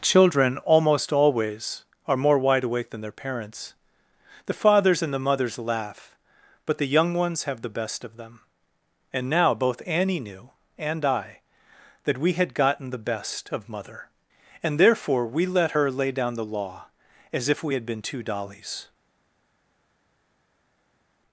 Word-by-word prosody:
Children 140 -9 +6
almost 155 -1 +4
always 115 -7 +1 0.2
are - - +2
more 145 +1 +4
wide 135 0 +3
awake 120 0 -2
than 110 - -10
their 105 -1 -8
parents. 120 -6 -8 0.7
The - - -1
fathers 195 -5 +5
and 150 -4 -3
the 135 - -1
mothers 130 -4 -1
laugh; 115 -3 -6 0.5
but 155 - -2
the 145 - 0
young 160 +5 +3
ones 175 -2 -1
have 135 -5 -5
the 120 - -6
best 110 +2 -5
of 115 -2 -13
them. 115 0 -15 0.7
And 130 -1 -3
now 170 +4 +4
both 125 -2 -2
Annie 180 +1 0
knew, 105 -1 -13 0.3
and 155 0 -3
I, 130 -3 -2 0.6
that 140 -3 0
we 175 +6 +1
had 180 +1 -1
gotten 135 -1 +1
the 125 - -6
best 110 - -5
of - - -6
mother; - - -12 0.5
and 155 -2 -1
therefore 145 - +5
we 155 +10 0
let 180 -3 +1
her 145 -2 +2
lay 135 0 -2
down 120 -2 -2
the 115 -1 -4
law, 100 -3 -7 0.5
as 125 - -2
if 150 - +1
we 140 -3 -1
had 130 -4 -3
been 115 -2 -6
two 125 +3 -6
dollies. 100 -2 -7
135 Hz, 160 wpm, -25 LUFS, 115-155 Hz, 0.7 s, Children